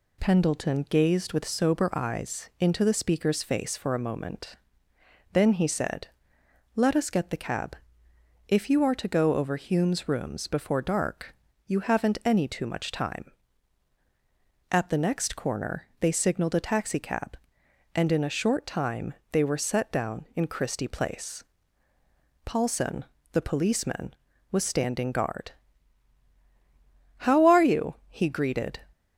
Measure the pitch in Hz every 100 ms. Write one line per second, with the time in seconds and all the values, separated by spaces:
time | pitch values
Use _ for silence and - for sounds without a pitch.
0 | _ _ - 185 170 147 - 139 143 156
1 | 160 180 - 151 - - 165 165 185 -
2 | 120 113 - - - _ 175 175 208 214
3 | - 160 156 151 - 117 - - 139 123
4 | 120 110 - - - - _ _ _ _
5 | _ _ _ 185 214 185 156 - - -
6 | - _ _ _ _ _ _ - 247 294
7 | - 185 - - - 117 - - _ _
8 | _ _ _ _ - 202 - 285 277 262
9 | 202 165 156 143 139 139 - 175 180 180
10 | - 131 - - - 147 - 139 131 196
11 | 73 - - _ _ _ - 196 214 226
12 | 214 214 240 220 135 - 123 - - -
13 | 107 - - _ _ _ _ _ _ _
14 | _ _ _ _ _ _ _ 180 180 151
15 | 165 269 - - 143 107 - - - _
16 | 165 - 190 175 165 170 - 214 - 147
17 | - - - - _ _ _ _ _ -
18 | 165 160 147 - 214 269 - - 131 117
19 | 110 - _ 156 143 147 - 208 - 143
20 | 113 113 - - 160 - 127 - 127 -
21 | 127 - - - - _ _ _ _ _
22 | _ _ _ _ - 226 233 - - -
23 | - _ _ 165 - 143 185 233 - -
24 | - _ _ _ _ 190 - - 123 123
25 | 123 123 - - - - _ _ _ _
26 | _ _ _ _ _ _ _ _ _ _
27 | _ _ - 285 320 349 320 151 - -
28 | _ - 165 139 139 123 - - - _
29 | _